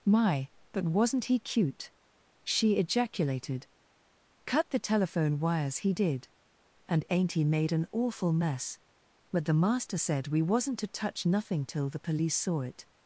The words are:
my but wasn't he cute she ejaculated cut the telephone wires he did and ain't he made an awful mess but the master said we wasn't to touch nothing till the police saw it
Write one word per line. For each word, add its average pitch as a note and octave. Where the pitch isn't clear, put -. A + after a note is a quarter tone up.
my G3
but -
wasn't A3+
he B3+
cute -
she G#3+
ejaculated D3+
cut D4+
the C4
telephone E3+
wires D#3
he G3
did E3+
and D#3+
ain't F3+
he D#3
made D#3
an E3
awful A3+
mess D#3+
but E3+
the D#3
master F#3+
said C#3
we D3+
wasn't A3+
to G#3
touch -
nothing F3+
till C#3
the D3
police D#3+
saw E3
it -